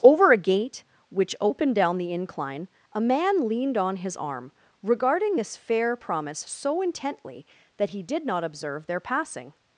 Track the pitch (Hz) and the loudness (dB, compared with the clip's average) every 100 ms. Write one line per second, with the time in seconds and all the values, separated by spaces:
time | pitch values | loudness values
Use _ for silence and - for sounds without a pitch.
0 | 247 311 381 226 180 190 240 - _ _ | 10 10 8 6 4 0 -2 -10 _ _
1 | _ 185 190 - 208 - 294 202 175 180 | _ -4 -2 0 -2 0 0 2 2 0
2 | 175 175 180 - 139 139 185 _ _ 214 | -4 -6 -6 -8 -8 -8 -12 _ _ -2
3 | 233 269 370 392 226 226 269 226 185 190 | 0 2 2 0 0 -2 -2 -2 -2 -4
4 | 185 - 147 131 127 _ _ _ 196 233 | -8 -8 -8 -10 -12 _ _ _ -2 0
5 | 254 339 415 339 208 - - 226 233 240 | 2 0 0 -2 -4 -10 -4 -2 0 -4
6 | - 165 151 156 - - 277 330 370 330 | -4 -4 -4 -10 -12 -6 -4 -2 -2 -4
7 | 277 - - 123 - - _ - 202 202 | -8 -8 -14 -16 -20 -20 _ -6 -4 -4
8 | 170 311 294 180 165 147 151 143 156 180 | -6 -6 -2 -2 -4 -6 -8 -8 -6 -6
9 | - 262 320 - 127 _ _ | -4 -4 -4 -12 -16 _ _